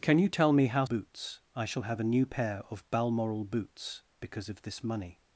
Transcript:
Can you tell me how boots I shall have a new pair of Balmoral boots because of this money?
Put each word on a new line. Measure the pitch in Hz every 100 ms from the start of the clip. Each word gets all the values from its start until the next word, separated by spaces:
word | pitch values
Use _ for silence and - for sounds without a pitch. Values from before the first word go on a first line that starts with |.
Can | - 156
you | 196
tell | - 156
me | 143
how | 135 131
boots | 131 113 - - - - _ -
I |
shall | 110 131
have | 110 113
a |
new | 113 123 131
pair | - 113 101 -
of | 104 _
Balmoral | 113 120 117 110 107 101
boots | 117 98 - - - _ _
because | 90 110 101
of | 95
this | - -
money? | 113 110 90 - _